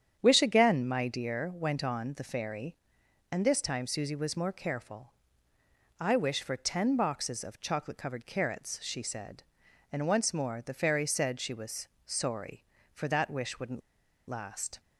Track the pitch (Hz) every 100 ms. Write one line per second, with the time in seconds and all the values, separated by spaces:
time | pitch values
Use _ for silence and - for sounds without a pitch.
0 | _ _ 226 269 247 220 208 151 123 127
1 | 123 123 117 117 165 180 160 143 135 120
2 | 117 143 135 127 110 107 143 - _ _
3 | _ _ _ 175 220 285 - 127 123 -
4 | 143 147 151 170 180 - 175 123 - 107
5 | 120 _ _ _ _ _ _ _ _ _
6 | 175 254 143 143 - 131 - 175 220 269
7 | 180 143 - 120 - - - 151 - 110
8 | 143 123 - 196 147 104 - - - 127
9 | 113 110 101 - _ _ - _ _ 143
10 | 151 214 - 160 131 117 120 135 160 151
11 | 143 - 135 127 - 113 110 - - _
12 | - - 131 113 - - _ _ _ -
13 | 147 151 156 147 120 - 120 127 _ _
14 | _ _ - 120 98 101 - - _